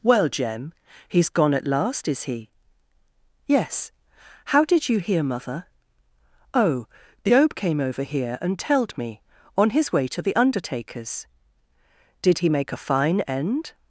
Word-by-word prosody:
"Well, 225 -9 +5
Jem, 125 +4 -4 0.3
he's 175 -2 +3
gone 150 -3 +3
at 140 - -1
last, 140 - -1
is 140 -4 -2
he?" 115 -5 -7 1.0
"Yes. 285 -1 0 0.5
How 290 +2 +5
did 315 -3 +2
you 225 -3 +3
hear, 175 -3 0
mother?" 130 +4 -5 0.9
"Oh, 160 - +2 0.4
Job 270 +8 +6
came 165 -6 -1
over 135 -1 -2
here 130 -4 -3
and 185 +2 -2
telled 265 - 0
me, 115 -3 -7 0.4
on 210 +2 +5
his 305 +4 +1
way 130 - +2
to - - -5
the 195 - -1
undertaker's. 140 - -1 0.9
Did 180 -3 +4
he 175 -1 +3
make 145 -3 0
a - - -5
fine 150 +8 +1
end?" 175 - -3
160 Hz, 145 wpm, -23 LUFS, 135-220 Hz, 1.0 s, Job